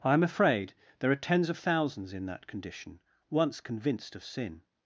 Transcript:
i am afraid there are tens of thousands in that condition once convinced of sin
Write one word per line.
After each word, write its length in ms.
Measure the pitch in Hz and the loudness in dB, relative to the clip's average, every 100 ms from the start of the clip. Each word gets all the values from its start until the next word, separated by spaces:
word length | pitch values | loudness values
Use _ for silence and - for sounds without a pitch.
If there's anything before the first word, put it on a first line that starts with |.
i 100 | 135 | 6
am 100 | 151 | 4
afraid 500 | 170 - 190 110 95 _ _ _ | 4 4 4 4 -2 _ _ _
there 120 | 131 | 0
are 40 | |
tens 340 | 139 - 175 165 | 0 2 2 2
of 80 | 170 | -2
thousands 560 | 180 165 147 - 92 | 0 0 0 -4 -10
in 120 | 95 | -8
that 220 | 92 90 - | -8 -8 -10
condition 520 | 104 90 - - 85 _ _ _ | -10 -10 -12 -16 -18 _ _ _
once 320 | 151 156 - | 0 0 -2
convinced 540 | - 110 127 117 - | -8 -2 0 -2 -6
of 80 | 98 | -16
sin 380 | - - 92 82 _ _ | -10 -6 -6 -8 _ _